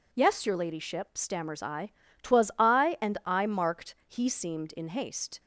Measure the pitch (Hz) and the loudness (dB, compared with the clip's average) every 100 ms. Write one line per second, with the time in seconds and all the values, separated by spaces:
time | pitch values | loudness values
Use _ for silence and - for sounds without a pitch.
0 | _ - 320 - 233 180 170 160 - 170 | _ 2 2 4 -2 -2 -2 -6 -8 -8
1 | - - - 180 156 151 120 151 202 _ | -8 -10 -6 -4 -6 -6 -8 -8 -8 _
2 | _ _ - 240 208 - 226 247 311 320 | _ _ 4 4 4 4 6 6 4 0
3 | 208 208 - 185 214 202 170 170 - - | -4 -4 -2 0 0 0 0 -2 -12 -20
4 | _ - 247 - 175 160 156 - 165 214 | _ -4 -2 -2 -6 -6 -6 -8 -8 -6
5 | 180 - - - | -6 -8 -12 -12